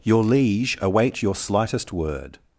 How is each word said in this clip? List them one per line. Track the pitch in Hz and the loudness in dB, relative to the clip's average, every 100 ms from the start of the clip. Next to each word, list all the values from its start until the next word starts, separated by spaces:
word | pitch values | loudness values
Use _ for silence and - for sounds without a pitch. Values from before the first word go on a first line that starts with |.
Your | 107 113 | 4 2
liege | 110 135 127 101 127 - | 4 2 4 2 -2 -2
await | 98 104 120 - | 0 2 0 0
your | 101 95 | -4 -4
slightest | - 101 110 123 - | -2 -2 0 -4 -6
word." | 90 78 69 67 - _ | -4 -4 -6 -10 -20 _